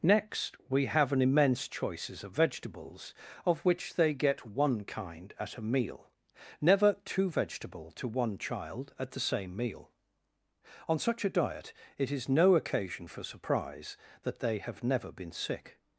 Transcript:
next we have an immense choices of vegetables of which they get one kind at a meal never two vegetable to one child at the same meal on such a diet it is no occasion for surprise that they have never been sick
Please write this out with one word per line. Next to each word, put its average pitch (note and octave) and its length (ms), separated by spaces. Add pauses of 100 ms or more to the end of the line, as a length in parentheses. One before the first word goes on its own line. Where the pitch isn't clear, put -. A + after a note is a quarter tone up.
next - 540 (120)
we C3+ 180
have C#3+ 260
an C3 80
immense C3+ 460
choices F#2 560
of G2 120
vegetables G2 760 (320)
of E3+ 200
which F3 300
they D#3+ 180
get C#3 320
one A2+ 400
kind F2 540
at - 180
a A#2 40
meal A2 500 (480)
never F#3+ 360 (100)
two F#3+ 240
vegetable F2+ 640
to - 160
one A2+ 300
child G2+ 600
at C3 140
the C3+ 80
same F#2+ 360
meal G2 360 (960)
on D#3+ 100
such - 260
a G3 60
diet F#2 440 (240)
it C3 140
is C3+ 160
no E3+ 280
occasion G2 520
for - 160
surprise D2+ 720 (260)
that - 180
they A2+ 180
have - 260
never A#2+ 260
been E2+ 220
sick - 480 (180)